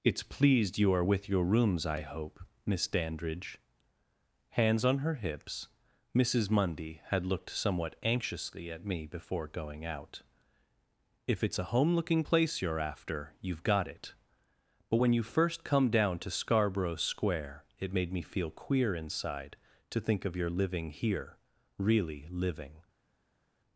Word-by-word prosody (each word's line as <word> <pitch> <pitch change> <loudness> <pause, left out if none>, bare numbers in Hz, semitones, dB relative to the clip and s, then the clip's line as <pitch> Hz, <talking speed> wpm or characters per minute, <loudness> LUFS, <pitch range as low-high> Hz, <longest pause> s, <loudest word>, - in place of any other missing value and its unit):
"It's - - +3
pleased 120 -9 +4
you 100 -2 +6
are 90 -1 +3
with 100 +2 +2
your 95 -2 +2
rooms, 100 -2 +3
I 75 0 -1
hope, 75 +1 -9 0.3
Miss - - +1
Dandridge?" 80 +1 -3 0.9
Hands 110 0 +3
on 130 +2 +5
her 160 +3 0
hips, 85 - -6 0.5
Missus 120 -4 +3
Mundy 80 -7 0
had 95 -2 0
looked 95 -2 -2
somewhat 85 -5 -1
anxiously 115 -7 -2
at 80 +3 -10
me 85 -6 -3
before 85 -1 -6
going 75 0 -8
out. 80 -4 -8 1.0
"If - - 0
it's - - +1
a 90 +6 -3
home 155 +7 +5
looking 165 -1 +2
place 165 0 +3
you're 80 -3 -1
after, 75 0 -5
you've 90 -3 -5
got 100 -4 +3
it, - - -12 0.8
but 115 - +4
when 120 +1 +5
you 120 -1 +3
first 165 +8 +1
come 140 -5 +4
down 105 -6 +3
to 100 - -6
Scarborough 95 -2 +1
Square 75 -9 -1
it 95 -1 -5
made 90 -2 0
me 90 - -1
feel 85 -1 -3
queer 125 - 0
inside 70 -3 -5 0.3
to - - -1
think 105 -4 0
of 95 -3 -2
your 85 -1 -1
living 90 -3 -1
here, 100 +4 -3 0.4
really 95 -9 +1
living. 80 -4 -4
90 Hz, 150 wpm, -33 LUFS, 80-110 Hz, 1.0 s, you